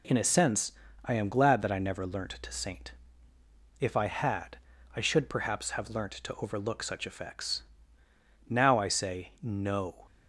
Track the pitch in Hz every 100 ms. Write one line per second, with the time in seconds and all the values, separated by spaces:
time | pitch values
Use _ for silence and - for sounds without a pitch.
0 | - 127 104 - 165 107 - - - -
1 | - 117 101 120 139 120 101 98 95 95
2 | 92 95 92 - - - 101 90 - -
3 | - - - _ - - - - 123 120
4 | 104 - 143 98 82 - - - - -
5 | - 160 135 117 113 104 - - 104 110
6 | 98 - - - 107 104 101 110 - 92
7 | 95 - 87 - - - - - - -
8 | _ _ _ _ - 117 135 120 98 -
9 | 98 90 87 - 123 101 98 101 92 -
10 | - -